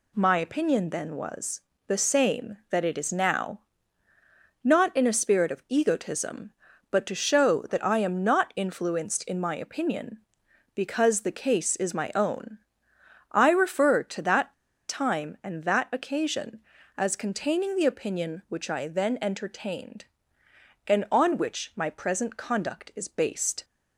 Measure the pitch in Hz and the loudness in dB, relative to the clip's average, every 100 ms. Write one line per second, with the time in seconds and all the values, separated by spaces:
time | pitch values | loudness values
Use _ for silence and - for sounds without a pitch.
0 | _ 214 190 180 165 - 320 254 175 165 | _ 2 4 4 0 -2 2 2 2 -4
1 | 160 147 - - - - _ _ _ 196 | -6 -6 -8 -8 -8 -10 _ _ _ 0
2 | - 277 247 - - 208 _ 175 170 147 | 2 4 2 0 -6 -14 _ 0 0 -2
3 | - 180 190 64 - 208 _ _ _ _ | -4 0 0 0 -4 -10 _ _ _ _
4 | _ _ _ _ _ _ 247 320 370 269 | _ _ _ _ _ _ 4 4 4 2
5 | 247 220 - 196 170 - _ 269 294 165 | 2 2 2 4 2 -2 _ 0 2 0
6 | - 156 - - 208 _ _ _ _ 190 | -2 -6 -6 -8 -16 _ _ _ _ -2
7 | - 190 - 285 269 160 - 185 185 220 | -2 -4 2 4 4 2 0 -2 0 0
8 | 196 185 196 320 - - 190 - 175 170 | 0 0 2 2 0 -4 -6 -2 -2 -2
9 | 156 - - 185 175 156 - - 339 202 | -4 -6 -4 -4 -4 -4 -8 -4 -2 -2
10 | - - _ _ _ _ _ - 190 - | -8 -14 _ _ _ _ _ -6 -4 2
11 | 113 202 185 - 269 208 - - 185 175 | 4 4 -2 -4 0 0 0 -2 -2 -2
12 | - - 196 - - 214 _ _ _ _ | -2 0 0 -2 -10 -18 _ _ _ _
13 | _ - _ 202 262 359 370 - 285 190 | _ -20 _ 4 6 6 2 4 4 4
14 | - - 165 208 - _ _ _ - - | 0 -4 2 2 2 _ _ _ -14 -4
15 | 277 165 151 - 202 165 165 208 - 262 | -2 -2 -4 -10 -10 -4 0 0 0 -8
16 | - 285 311 - - 220 _ - - - | -4 -2 -2 -2 -6 -14 _ -20 -18 -4
17 | 196 - 208 196 285 339 392 381 302 254 | -2 -2 -4 -4 -2 0 0 2 2 0
18 | 214 180 165 160 _ 165 - 147 151 165 | -6 -4 -4 -6 _ -8 -4 -4 -4 -2
19 | 208 254 208 196 196 - 208 175 - - | -2 0 -2 -4 -8 -8 -8 -8 -10 -18
20 | - _ _ _ _ _ _ _ - 208 | -20 _ _ _ _ _ _ _ 2 2
21 | 196 226 339 240 135 - - - 156 - | 4 4 4 2 -2 -4 -10 -6 -6 -4
22 | - 185 233 - - 233 151 - - - | -4 -2 -4 -8 -4 -2 -2 -8 -14 -12
23 | - - 160 - - - - _ _ | -10 -2 -2 0 -6 -6 -14 _ _